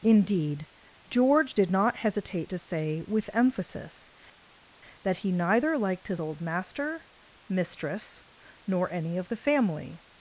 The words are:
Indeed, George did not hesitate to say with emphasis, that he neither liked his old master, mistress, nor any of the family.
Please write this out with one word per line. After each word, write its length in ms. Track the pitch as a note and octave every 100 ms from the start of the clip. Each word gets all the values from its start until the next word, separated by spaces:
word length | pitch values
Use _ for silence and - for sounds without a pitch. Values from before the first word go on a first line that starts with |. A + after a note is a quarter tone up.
Indeed, 640 | A3 A3 G3 F#3+ D3+ D3 D#3 - - - -
George 460 | B3 B3+ D4 C#4+
did 180 | - F#3
not 260 | F#3+ A3 -
hesitate 520 | A3 G3+ - F3 -
to 80 | F3+
say 440 | - E3 D#3 D#3 -
with 220 | G#3+ -
emphasis, 760 | A3 B3+ - F3+ - - - - - - - - - - - - -
that 140 | F#3+ F3+
he 140 | G3
neither 460 | F3+ F3 A3+ D4+ D4+
liked 300 | G3 F#3 -
his 140 | E3+
old 200 | D#3 D3+
master, 680 | E3 E3+ F#3 - D4 D#4+ - - - - -
mistress, 760 | F#3+ E3+ - D3 G3 - - - - - -
nor 260 | - F#3 F3+
any 260 | E3+ D#3+ F3
of 100 | F#3
the 80 | A3+
family. 640 | - D4 G#3+ D3+ C3+ D#3+ - -